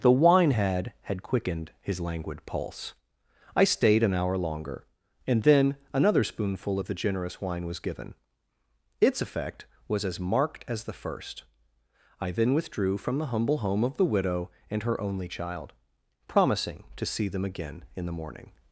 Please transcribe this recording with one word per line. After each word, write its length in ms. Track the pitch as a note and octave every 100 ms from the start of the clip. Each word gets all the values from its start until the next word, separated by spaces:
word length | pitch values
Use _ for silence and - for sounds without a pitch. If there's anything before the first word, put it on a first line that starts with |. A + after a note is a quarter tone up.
The 100 | B2+
wine 400 | B2+ E3 F#3 E3
had 440 | A2+ G2 F#2 G#2 _
had 200 | - F#2+
quickened 480 | - B2+ - E2 D#2+ _
his 180 | - F2+
languid 460 | E2+ E2 D#2+ D2+
pulse. 480 | - D2+ - - - - _ _ _ _ -
I 120 | -
stayed 360 | G3+ - A2 G#2+
an 120 | G#2+
hour 240 | F#2 F2+ F#2
longer, 480 | E2+ D#2 D2+ C2 _ _ _ _ -
and 160 | A#2
then 320 | D3 D3 C#3 C#3 _
another 300 | C3+ F#3+ F3
spoonful 560 | G#2+ - G2+ F#2+ - G2
of 80 | F#2+
the 80 |
generous 480 | F#2+ G#2 G2 F2+ -
wine 240 | F#2 F2 E2+
was 140 | F2
given. 340 | F#2+ D#2 G#1+ - _ _ _ _ _ _ _ _
Its 200 | B3 -
effect 440 | - - D2 - - _ -
was 180 | G#2 F#2+
as 140 | F2+
marked 440 | F2+ A#2 D3 - -
as 160 | A2+
the 100 | -
first. 500 | F#2 - - - - _ _ _ _ _ _ _ _
I 100 | F#2
then 240 | F#2+ A#2
withdrew 440 | C#3+ - - F#2+ G2
from 200 | - C3+
the 140 | D3
humble 260 | A2+ A#2 D3
home 260 | G#2 G2+
of 140 | B2 C#3
the 80 | F3
widow 460 | G#2 F2+ F2+ F2 _ _
and 140 | G#2+
her 180 | A2 A2+
only 260 | G2+ G2 F2
child, 460 | - F2 F2 D2 _ _ _ _ _ -
promising 560 | G3+ E3 G#2 - D#2+ - -
to 100 | G#2+
see 220 | - G2+
them 180 | F#2 G2
again 380 | F#2+ D#2 C#2+ - -
in 100 | F2
the 120 | E2
morning. 340 | D#2 A#1+ - _ _